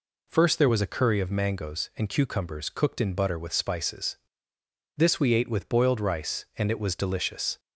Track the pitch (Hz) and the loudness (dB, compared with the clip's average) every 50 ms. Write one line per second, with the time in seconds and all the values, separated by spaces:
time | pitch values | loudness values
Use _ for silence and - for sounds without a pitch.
0 | _ _ _ _ _ _ - 160 170 160 - - 151 127 117 101 104 - - - | _ _ _ _ _ _ 2 4 4 4 4 4 4 4 4 2 0 -2 0 0
1 | 131 117 107 101 95 90 101 101 101 101 98 - 80 76 78 - - - _ - | 2 2 4 2 0 0 0 0 0 0 -2 -4 -6 -8 -6 -8 -8 -8 _ -4
2 | 110 101 - - 139 - - 104 90 87 76 - - - _ - - 143 - - | -4 0 2 0 0 2 0 -4 -2 -2 -6 -8 -8 -10 _ -2 -2 -2 0 -2
3 | 117 98 92 98 98 95 87 80 82 80 - - - - 90 85 - - - - | -2 -2 0 0 0 0 0 -4 -4 -4 -4 -4 -2 -2 -4 -4 -4 -6 -8 -6
4 | - - - _ _ _ _ _ _ _ _ _ _ _ _ _ _ _ _ - | -8 -8 -8 _ _ _ _ _ _ _ _ _ _ _ _ _ _ _ _ 2
5 | 160 165 - - 147 123 117 113 123 117 117 98 - _ 120 120 123 127 127 107 | 2 2 2 2 2 4 4 2 2 0 -2 -4 -2 _ 2 2 4 2 2 2
6 | 104 98 87 80 78 - - - - _ _ - 110 104 113 104 104 98 90 - | 0 0 -2 -2 -4 -8 -8 -8 -12 _ _ -2 0 0 0 0 -2 -4 -2 -2
7 | 101 92 95 92 - - 98 - - - - _ _ _ _ | -2 -2 -2 -2 -4 -4 -6 -6 -6 -6 -8 _ _ _ _